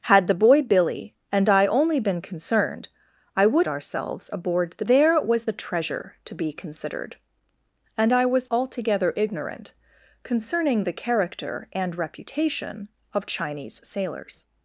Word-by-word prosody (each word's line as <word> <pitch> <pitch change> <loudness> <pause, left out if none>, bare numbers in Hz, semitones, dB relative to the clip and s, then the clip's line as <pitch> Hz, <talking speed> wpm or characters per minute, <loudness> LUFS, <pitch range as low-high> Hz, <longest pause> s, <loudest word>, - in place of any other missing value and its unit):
Had 195 -2 +7
the 200 - +4
boy 230 - +7
Billy 200 - +1 0.2
and 200 +1 +2
I 195 -1 +6
only 295 +7 +2
been 195 -7 -1
concerned 195 +4 -1 0.5
I 195 - +5
would 320 +12 +4
ourselves - - -3
aboard 175 -3 -2
the - - -3
there 305 +6 +6
was 230 -2 +1
the 225 - -2
treasure 165 -6 -4
to - - -10
be 155 -3 -4
considered, 165 - -7 0.8
and 220 +2 +3
I 250 0 +4
was 255 0 +1
altogether 230 -6 0
ignorant 210 0 -4 0.5
concerning 245 0 +1
the 175 -2 -3
character 215 -5 -3
and 180 -2 -3
reputation 215 - -4 0.2
of 205 0 -3
Chinese 145 -4 -3
sailors. 190 -5 -2
210 Hz, 140 wpm, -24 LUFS, 180-250 Hz, 0.8 s, Had